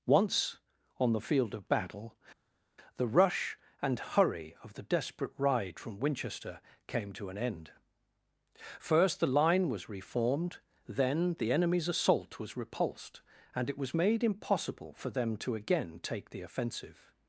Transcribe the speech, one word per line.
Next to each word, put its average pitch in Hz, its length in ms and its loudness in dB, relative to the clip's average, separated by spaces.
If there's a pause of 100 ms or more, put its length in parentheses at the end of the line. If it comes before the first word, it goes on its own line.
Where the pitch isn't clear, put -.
Once - 520 4 (400)
on 120 160 4
the 110 80 0
field 127 320 2
of 104 160 -12
battle, 107 480 -2 (760)
the 127 120 0
rush 170 520 2 (240)
and 135 160 0
hurry 87 640 2
of 104 120 -16
the 110 80 -10
desperate - 540 -4
ride 123 420 0
from 101 200 -8
Winchester 110 640 -4 (260)
came 101 260 -4
to 95 160 -8
an 95 100 -8
end. 95 340 -4 (1040)
First 170 420 4
the 165 60 4
line 160 420 4
was 104 200 -4
reformed, 120 680 -2 (280)
then 139 480 0
the 117 180 0
enemy's 170 360 2
assault - 500 2
was 107 180 -8
repulsed, - 680 -4 (320)
and 127 140 0
it 139 80 -6
was 139 160 -4
made 208 300 2
impossible 190 680 -2
for - 180 -6
them 113 280 0
to 117 180 -2
again 104 420 -2
take - 320 -8
the 95 140 -10
offensive. - 720 -8 (140)